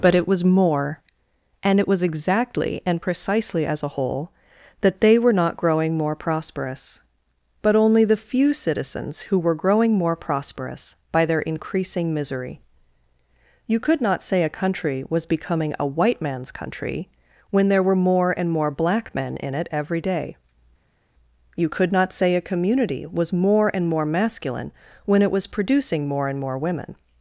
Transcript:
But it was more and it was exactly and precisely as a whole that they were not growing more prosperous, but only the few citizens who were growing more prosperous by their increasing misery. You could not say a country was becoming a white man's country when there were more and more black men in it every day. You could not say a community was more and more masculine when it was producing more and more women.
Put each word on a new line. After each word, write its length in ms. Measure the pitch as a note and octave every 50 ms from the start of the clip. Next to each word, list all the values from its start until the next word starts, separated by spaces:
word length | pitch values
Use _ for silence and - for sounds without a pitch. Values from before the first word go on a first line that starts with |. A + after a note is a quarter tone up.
But 140 | - F3+ F3
it 120 | F3+ E3+
was 160 | - G3 F3 F3
more 560 | F#3 F#3 F#3+ F#3+ E3+ D3+ C#3 C#3+ C#3+ D3+ - _ _ _ _ _ _ _ _ _ _ _ _ -
and 160 | G3 G3 G3+
it 80 | G3
was 140 | - G3 F3+
exactly 800 | F3+ F3 D#3 D3+ D3+ - F#3 A3 B3 - - D#3 - - - - _
and 160 | F3+ E3+ E3+
precisely 640 | - F#3+ F3 - - - G3+ A3+ A3 - - E3+ D#3
as 180 | D#3+ D3+ D3+ -
a 120 | C#3+ -
whole 380 | - C3 B2 C3 C3+ D#3 - _ _ _ _ _ _ - - _ _
that 200 | - F#3+ F3 _
they 160 | G#3+ G#3+ A3+
were 160 | A#3 A#3 B3 A3
not 240 | F#3 E3+ E3 -
growing 400 | - - E3 D#3 D#3 D#3+ D#3+ D#3+
more 180 | D#3+ D3+ D3+ D3+
prosperous, 840 | - - E3+ D#3+ D#3 D#3 - - C#3+ C3+ C3 C3 - - - - - _ _ _ _ _ _ _ _ _ _ _ _ -
but 120 | G#3+ G#3
only 300 | A3 A3 A3 A3 A3 A3
the 100 | G3+ G#3+
few 380 | G#3+ - - - B3+ C#4 D4 C#4+
citizens 680 | - - - D3 - D#3 - - - - C#3 D#3 -
who 180 | - - G3 F#3
were 160 | D#3+ E3+ E3
growing 400 | D3+ - F#3+ G3+ A3 A3+ A3+ A3
more 200 | F#3+ E3+ E3 E3
prosperous 800 | E3 - - D3 C#3 C#3+ - - - C3 B2+ B2 B2 - - - _ _ _
by 140 | - E3 E3
their 160 | D#3 D#3+ D#3
increasing 720 | - D#3+ D#3+ D#3 - - - F#3+ F#3 - - F3+ E3+ E3 D#3
misery. 480 | D3+ D3 - C#3 B2+ B2+ C3+ D3 - _ _ _ _ _ _ _ _ _ _ _ _ _ _ _ _ _ _ _ _ _
You 140 | - A3 A3+
could 220 | - - D#4+ D#4
not 200 | A#3 G3+ F#3 -
say 220 | - - G3+ F#3 E3
a 80 | D#3
country 520 | - - F#3+ F#3+ F#3 - - D3+ C3+ C3+ C3 -
was 160 | D#3+ E3 D#3+
becoming 480 | _ E3+ D#3 - - F3 D#3+ D#3 D3+ - -
a 80 | D3
white 340 | C#3+ C#3 D#3+ F3+ A#3 - -
man's 300 | E3 C#3+ C3 B2 B2+ -
country 580 | - - - - - - - A2+ - - F#3 _ _ _ _ _ _ _ _ _
when 200 | - G3 G3 G3
there 140 | G3 G3 F#3
were 120 | F#3+ F#3+
more 380 | F#3 F3+ F#3 F#3 F3+ F3+ F3+ -
and 140 | - F3+ E3+
more 180 | E3 D#3 D3+ D3+
black 460 | C#3+ - D#3+ E3+ G3 A3+ A3 - -
men 220 | - C3+ B2+ C3
in 180 | - - C#3 C3+
it 120 | D3 F3 -
every 280 | - D3+ D3+ D#3 E3+ E3
day. 380 | D#3+ F#3+ F#3 D#3+ C3 - - _ _ _ _ _ _ _ _ _ _ _ _ _ _ _ _ _ _ _ _ _ _ _ _
You 120 | - E3+
could 240 | D#3 - - F#3 E3+
not 220 | F#3+ F#3 F#3 F#3 -
say 220 | - F#3+ F3+ F3+
a 60 | F3+
community 680 | F3 - G3 F3 F3 F#3+ B3 C4+ B3 D#3+ C#3 C#3 C#3+
was 260 | D#3 F3+ E3+ E3+ - G3
more 380 | F3 F3+ G3 G#3 G#3+ G#3+ G#3 -
and 160 | F#3+ F3 E3+
more 160 | E3 D#3 D3+
masculine 680 | D3+ D#3+ F3+ G#3+ A3+ - - - C#3 A#2+ B2+ B2 A#2+ - _ - - - - _
when 160 | - G3+ G3+ G3+
it 80 | F#3+
was 160 | D3+ G3 -
producing 600 | - - - G3 F#3+ C4+ C#4+ C4+ - E3+ D3+ D3
more 220 | C#3+ C#3 C#3+ C#3 C#3
and 100 | C3+ C#3
more 200 | C3+ C3+ C3 C3
women. 360 | D3 F3 F3+ C#3 - - - _ _ _ _ _